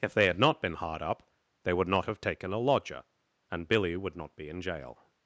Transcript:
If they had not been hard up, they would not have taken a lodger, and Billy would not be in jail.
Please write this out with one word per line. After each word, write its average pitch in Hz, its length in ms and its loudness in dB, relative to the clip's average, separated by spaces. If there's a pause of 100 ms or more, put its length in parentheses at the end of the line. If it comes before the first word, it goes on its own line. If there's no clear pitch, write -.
If 104 120 -4
they 107 120 6
had 87 140 2
not 147 220 4
been 87 120 -2
hard 80 280 -6
up, - 280 -4 (340)
they 90 100 0
would 87 140 2
not 92 180 2
have 92 140 -6
taken 92 320 -4
a 101 60 -2
lodger, 120 460 0 (480)
and 85 160 -6
Billy 92 280 2
would 92 200 -6
not 80 200 -12
be 76 140 -12
in 87 120 -8
jail. 76 380 -8 (260)